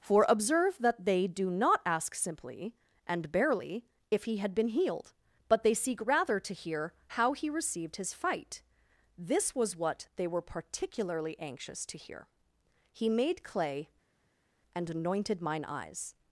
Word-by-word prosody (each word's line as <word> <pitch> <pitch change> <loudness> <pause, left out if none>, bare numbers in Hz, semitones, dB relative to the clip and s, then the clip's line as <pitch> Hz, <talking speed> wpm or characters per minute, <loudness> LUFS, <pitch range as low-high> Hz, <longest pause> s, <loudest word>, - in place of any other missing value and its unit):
For 210 +1 +7
observe 320 - +5
that 235 -6 +2
they 190 -1 +4
do 190 0 -2
not 195 +8 +5
ask 165 -2 0
simply 175 - -4 0.3
and 170 -3 -3
barely 185 +5 +1 0.2
if 210 -1 +2
he 225 0 -2
had 200 -2 -3
been 225 +1 +3
healed, 345 +11 -1 0.3
but 225 0 +6
they 220 0 +5
seek 230 0 0
rather 285 - +4
to 195 +1 -7
hear 160 -1 -5 0.2
how 240 +3 +5
he 300 +1 -3
received 170 - -2
his 190 -2 -3
fight; 360 +1 -3 0.6
this 305 - +1
was 220 -6 +1
what 165 -1 -3
they 180 -2 -2
were 175 0 -1
particularly 170 - -5
anxious - - -7
to - - -10
hear: - - -15 0.6
"He 225 -1 -1
made 255 +11 +2
clay, 150 -5 -3 0.8
and 175 -1 -4
anointed 180 +4 -1
mine 155 -2 -2
eyes." - - -7
200 Hz, 155 wpm, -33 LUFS, 170-235 Hz, 0.8 s, For